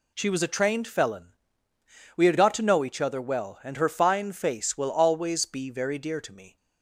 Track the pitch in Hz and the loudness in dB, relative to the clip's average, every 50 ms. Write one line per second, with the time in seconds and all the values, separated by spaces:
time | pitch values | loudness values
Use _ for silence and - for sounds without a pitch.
0 | _ _ _ - - 202 190 170 170 165 - - 202 208 220 233 226 - - 180 | _ _ _ -4 -2 -2 0 0 -2 -4 0 0 0 0 0 -2 -6 -4 0 0
1 | 143 120 104 90 85 - _ _ _ _ _ _ _ _ _ _ _ _ - - | 0 0 0 -8 -14 -20 _ _ _ _ _ _ _ _ _ _ _ _ -20 -20
2 | - - _ - 170 180 160 160 190 214 208 - 220 208 196 160 135 127 - - | -20 -14 _ 4 4 4 6 6 4 4 4 0 2 4 4 4 2 -2 -4 -4
3 | 147 135 135 131 123 123 135 123 104 - - - - 131 139 139 160 156 - - | -4 -2 -2 -6 -4 -4 -4 -4 -4 -6 -12 -14 -12 -12 -2 0 0 0 2 4
4 | 170 180 190 202 208 202 185 - - 165 123 107 - - - - 139 135 - 156 | 4 4 4 0 -4 -8 -8 -4 -2 -2 -2 -2 -6 -6 -4 -2 -4 -2 2 4
5 | 165 165 160 160 170 170 170 160 - - - 135 131 131 120 131 127 135 143 143 | 4 4 4 0 -2 -4 -2 -4 -4 -4 -6 -10 -10 -8 -6 -6 -4 -4 -4 -6
6 | 139 156 160 151 - - 98 98 98 95 _ _ _ _ _ _ | -6 -8 -8 -8 -10 -14 -20 -20 -20 -20 _ _ _ _ _ _